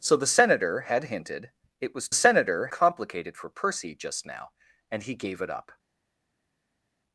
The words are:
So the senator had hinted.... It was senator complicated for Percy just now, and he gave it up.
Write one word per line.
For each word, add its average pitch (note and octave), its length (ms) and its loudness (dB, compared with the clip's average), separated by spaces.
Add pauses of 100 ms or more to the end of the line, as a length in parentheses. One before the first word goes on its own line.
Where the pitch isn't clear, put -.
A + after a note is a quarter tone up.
So - 140 6
the C3+ 100 0
senator B2+ 560 4
had C3 240 -2
hinted.... F#2+ 460 -8 (280)
It C3 140 -8
was C3 180 -8
senator B2+ 560 4
complicated F#2 720 -2
for - 140 -14
Percy F2+ 440 -6
just - 300 -8
now, C2+ 240 -14 (420)
and G#2+ 120 -6
he A#2+ 120 -8
gave F#2+ 280 -6
it F2 80 -6
up. - 220 -10 (1400)